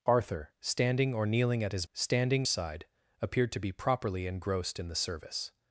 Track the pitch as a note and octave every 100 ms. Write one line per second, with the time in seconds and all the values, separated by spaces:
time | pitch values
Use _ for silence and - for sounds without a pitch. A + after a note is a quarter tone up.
0 | - B2 - E2 D2+ _ - - B2 B2+
1 | C3+ A#2 G#2+ A2+ B2 A#2+ G#2 G2 E2+ -
2 | - B2 B2+ C3+ C3 - E2 D#2 - _
3 | _ _ G#2 B2+ A#2+ G#2 G2+ - - B2+
4 | A2 F#2 F#2 F#2 G2 F#2+ F2+ - F2 E2
5 | - E2 - - - _ _